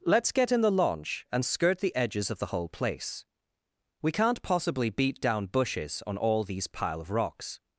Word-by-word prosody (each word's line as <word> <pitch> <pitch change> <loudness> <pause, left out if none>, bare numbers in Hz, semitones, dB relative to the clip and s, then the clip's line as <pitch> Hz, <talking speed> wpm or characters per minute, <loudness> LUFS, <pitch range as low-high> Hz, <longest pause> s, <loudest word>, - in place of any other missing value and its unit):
Let's 235 -10 +5
get 255 -2 +3
in 245 -1 +4
the 215 -1 +5
launch 130 - 0
and 125 +1 +1
skirt 175 +8 +3
the 190 0 -2
edges 105 -5 0
of - - -6
the - - -3
whole 85 -3 -4
place. - - -4 0.8
We 155 0 0
can't 230 +4 +2
possibly 135 - +1
beat 135 +5 0
down 110 -6 0
bushes 100 - -1
on 100 -1 -4
all 110 +1 +1
these 95 -2 -2
pile 80 +1 -4
of - - -15
rocks." - - -3
125 Hz, 195 wpm, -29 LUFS, -, 0.8 s, Let's